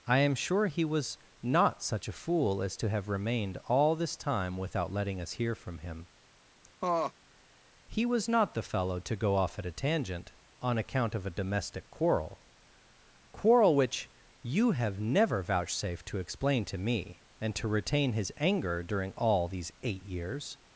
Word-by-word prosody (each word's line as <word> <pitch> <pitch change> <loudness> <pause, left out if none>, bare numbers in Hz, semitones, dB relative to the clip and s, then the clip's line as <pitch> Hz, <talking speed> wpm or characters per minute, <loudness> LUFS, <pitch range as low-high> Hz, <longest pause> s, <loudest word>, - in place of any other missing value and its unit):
I 125 +2 +6
am 140 0 +5
sure 195 +10 +2
he 165 -1 0
was 150 -6 -1 0.3
not - - +4
such - - -2
a - - -7
fool 145 - +1
as 95 0 -2
to 110 - -1
have 105 -1 -2
remained 100 -1 -1
all 145 +6 +5
this 165 -1 -2
time 95 -10 -2
without 95 -1 -3
letting 100 -2 -2
us 85 - -6
hear 115 -1 -1
from 85 -6 -11
him. 85 +1 -11 1.8
He 225 +2 0
was 240 -2 +1
not 230 -3 +3
the 115 - -2
fellow 90 -1 -2
to 110 +4 -4
go 100 -1 +2
off 95 +1 0
at 100 - -5
a - - -4
tangent, 120 - -2 0.3
on 125 -2 +1
account 115 0 -1
of 100 -3 -4
a - - -3
domestic 100 +2 -4
quarrel - - 0 0.9
quarrel 225 -6 +7
which 135 -3 +2 0.3
you 210 - +3
have 110 - -1
never 115 - +3
vouchsafed 90 -1 -2
to - - -5
explain 120 +6 0
to 95 - -6
me, 95 -4 -2 0.2
and 110 -1 -3
to 110 - -2
retain 130 +5 +2
his 105 -3 -2
anger 150 - +1
during 95 +1 -3
all 100 -7 +3
these 90 -2 -7
eight 95 -7 -4
years! 95 +9 -6
110 Hz, 170 wpm, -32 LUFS, 95-140 Hz, 1.8 s, quarrel